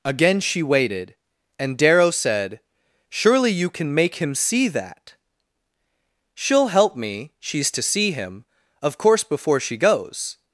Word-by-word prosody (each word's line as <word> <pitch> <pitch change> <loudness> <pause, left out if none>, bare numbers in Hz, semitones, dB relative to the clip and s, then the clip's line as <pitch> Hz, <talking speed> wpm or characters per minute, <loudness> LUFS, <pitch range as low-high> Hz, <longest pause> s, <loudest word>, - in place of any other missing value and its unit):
Again 165 +8 +2
she 185 -2 -1
waited, 125 - -1 0.4
and 135 -1 -5
Darrow 170 +4 +6
said: 105 - -2 0.5
"Surely 245 +2 +3
you 180 -2 -2
can 160 -5 -6
make 165 +3 +1
him 160 -6 -5
see 245 - +2
that." - - -9 1.2
"She'll 275 -1 +2
help 200 - +3
me 110 +4 -9
she's 145 -2 -2
to - - -4
see 205 0 +1
him, 100 - -10 0.4
of 150 0 -3
course, 220 0 +4
before 145 -3 -1
she 120 -2 -6
goes. - - -1
155 Hz, 140 wpm, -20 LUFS, 130-195 Hz, 1.2 s, Darrow